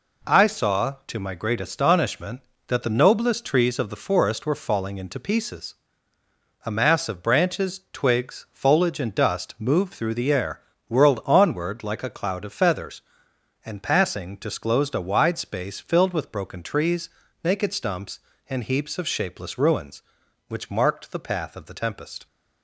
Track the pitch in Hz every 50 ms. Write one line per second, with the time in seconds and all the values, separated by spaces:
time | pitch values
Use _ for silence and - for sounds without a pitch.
0 | _ _ _ _ - - 147 175 208 214 - - - 104 98 98 110 135 139 _
1 | _ - - 110 98 95 92 90 - 110 120 107 95 - - - 139 151 180 180
2 | 135 107 - - 90 98 120 131 _ _ _ _ _ - 123 120 - 117 110 120
3 | 143 185 226 202 233 240 233 - - - - 131 120 123 120 - 120 104 107 -
4 | - - - - 120 101 113 - - 151 147 - - - 107 98 95 98 101 98
5 | 95 92 - 127 - - 214 233 220 - - 78 - - - _ _ _ _ _
6 | _ _ _ _ _ _ _ _ _ _ _ _ _ 117 107 107 120 147 165 156
7 | - - 98 90 - 117 120 143 175 180 - - 196 185 170 - _ _ - -
8 | - 131 120 123 127 131 - - - _ _ _ - 139 151 165 180 175 - -
9 | 135 113 92 143 139 107 90 90 - - - - 107 120 143 175 202 185 - -
10 | 117 110 113 117 123 139 147 131 98 78 76 - _ _ _ _ _ _ 110 127
11 | 143 147 131 - - - 139 180 202 175 113 90 85 90 110 117 - 104 107 -
12 | - 127 - - - 98 92 92 85 87 - - 185 175 156 92 82 73 - -
13 | _ _ _ _ _ _ _ _ _ _ _ _ _ 113 104 98 - - 147 175
14 | 190 - - 104 90 90 101 - - 107 - - - 113 113 135 147 - - 101
15 | 87 90 98 113 139 170 170 - - _ - 92 90 98 - - - - 165 170
16 | 185 185 175 165 - _ - 107 95 - - 90 87 - - 147 156 170 175 170
17 | - - _ _ _ _ _ _ - 165 196 196 208 185 - - - 107 92 92
18 | 101 - - - _ _ _ _ _ _ 135 127 110 - 131 135 147 - - -
19 | 165 - - - 101 90 - - 92 85 - - 139 165 151 95 73 71 - -
20 | _ _ _ _ _ _ _ _ _ _ 113 110 - _ 101 107 123 147 151 -
21 | - - - 170 - - 107 90 82 - _ 95 82 - 90 - - 113 104 -
22 | - - - - - _ _ _ _ _ _ _